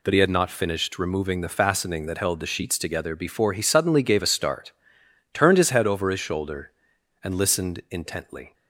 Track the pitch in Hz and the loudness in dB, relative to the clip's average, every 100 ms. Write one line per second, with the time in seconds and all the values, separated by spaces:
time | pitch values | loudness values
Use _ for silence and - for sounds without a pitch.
0 | - 98 95 92 90 - 87 80 - - | 4 4 4 4 0 -2 -4 -2 -6 -4
1 | 90 95 95 90 85 - 98 95 92 82 | -2 -2 -2 -4 -4 0 0 0 -4 -6
2 | 78 - 95 82 85 - 90 - 85 80 | -6 -4 -4 -4 -6 -6 -4 -4 -2 -4
3 | 80 80 90 - 107 95 - 156 165 151 | -6 -8 -8 0 0 0 2 2 4 2
4 | 120 104 87 - 71 65 - _ _ _ | 4 2 2 -2 -2 -4 -10 _ _ _
5 | _ _ _ - 160 185 165 131 107 101 | _ _ _ 4 6 6 4 2 2 0
6 | 95 95 - 80 76 73 - _ _ _ | 0 -2 -4 -6 -4 -10 -12 _ _ _
7 | _ _ 95 92 98 - 92 87 _ 90 | _ _ -6 0 0 0 -2 -6 _ -10
8 | 80 87 - 69 62 _ | -8 -10 -10 -16 -16 _